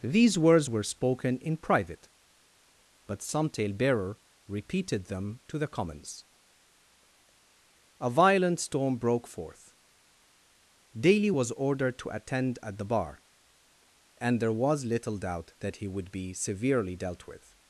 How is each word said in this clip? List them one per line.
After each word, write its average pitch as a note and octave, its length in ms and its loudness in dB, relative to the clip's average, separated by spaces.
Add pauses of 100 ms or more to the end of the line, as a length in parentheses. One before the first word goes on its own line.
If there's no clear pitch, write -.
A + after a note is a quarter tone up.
These F#3 360 4
words D#3+ 300 6
were A2 160 -2
spoken B2+ 560 -2
in D#3+ 180 -4
private; F#2+ 500 -2 (960)
but G2+ 160 -8
some D#3 280 -2
talebearer G#2+ 680 0 (300)
repeated G#2 600 -4
them G2+ 400 -8
to D#3 100 -8
the D3 80 -2
Commons. - 580 -8 (1800)
A B2 80 -4
violent F3+ 520 6
storm C3+ 380 0
broke A#2+ 280 2
forth. - 480 -14 (1200)
Daly G3+ 360 4
was B2+ 220 0
ordered C3+ 480 -2
to - 100 -8
attend B2+ 520 -4
at G#2 160 -10
the G#2 60 -6
bar; G2 380 -2 (960)
and A#2+ 240 2
there A2+ 100 2
was C3+ 320 0
little A2+ 320 -2
doubt F2 440 -6
that G2+ 180 -6
he G#2 100 -8
would F#2 240 -6
be F#2 220 -8
severely G#2 600 -2
dealt F2+ 300 -8
with. - 300 -20 (140)